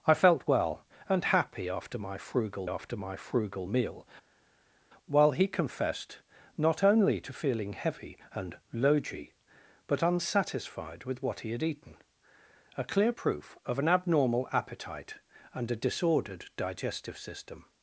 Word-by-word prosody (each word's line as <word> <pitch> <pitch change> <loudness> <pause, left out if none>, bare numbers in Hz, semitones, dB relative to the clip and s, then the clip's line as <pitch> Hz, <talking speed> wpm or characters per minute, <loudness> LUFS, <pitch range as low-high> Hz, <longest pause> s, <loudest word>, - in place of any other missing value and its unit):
I 155 - +9
felt 170 -9 +6
well - - +2 0.2
and 190 -2 +2
happy 115 - +2
after 100 +6 -5
my 100 -1 -7
frugal 105 -6 -3
after 90 - -5
my 95 -1 -6
frugal 100 -6 -3
meal, 120 +4 -1 1.0
while 150 +1 +6
he 190 +8 +3
confessed - - -3 0.4
not 160 +4 +2
only 205 0 +6
to - - -10
feeling 115 -8 -2
heavy 95 - -5 0.2
and - - -7
"logy," 140 +5 +1 0.5
but - - +1
unsatisfied 175 -1 -1
with 130 +1 -5
what 130 - -2
he 110 - -6
had 120 +6 -3
eaten 160 -1 -4 0.8
a - - -2
clear 215 +4 +3
proof 75 - -4
of 125 - -2
an 140 +3 +1
abnormal 155 -9 +3
appetite - - -4 0.3
and 120 -1 -4
a 120 - 0
disordered 125 - 0
digestive - - -5
system. - - -12
135 Hz, 140 wpm, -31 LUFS, 110-170 Hz, 1.0 s, I